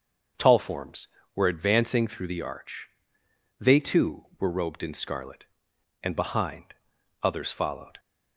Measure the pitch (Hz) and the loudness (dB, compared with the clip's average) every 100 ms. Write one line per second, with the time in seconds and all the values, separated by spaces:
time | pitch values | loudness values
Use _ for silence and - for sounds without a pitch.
0 | _ _ _ _ 135 120 - 76 67 - | _ _ _ _ 6 6 4 -8 -6 -10
1 | - _ _ - 92 82 101 110 117 123 | -10 _ _ 0 0 2 2 2 2 0
2 | 113 - 90 87 67 71 - - - _ | -2 -4 -6 -6 -6 -10 -14 -16 -16 _
3 | _ _ _ _ _ _ 110 143 - 175 | _ _ _ _ _ _ 4 4 6 2
4 | 95 71 _ _ 95 87 85 - 85 - | 2 -2 _ _ -2 0 -4 -4 -8 -6
5 | - 69 65 - - _ _ _ _ _ | -6 -6 -8 -16 -20 _ _ _ _ _
6 | 92 82 90 117 87 73 - - _ _ | -4 -2 0 0 -2 -6 -20 -20 _ _
7 | _ _ 95 85 - - 78 71 73 - | _ _ -2 -2 -8 -4 -4 -4 -14 -20
8 | _ _ _ | _ _ _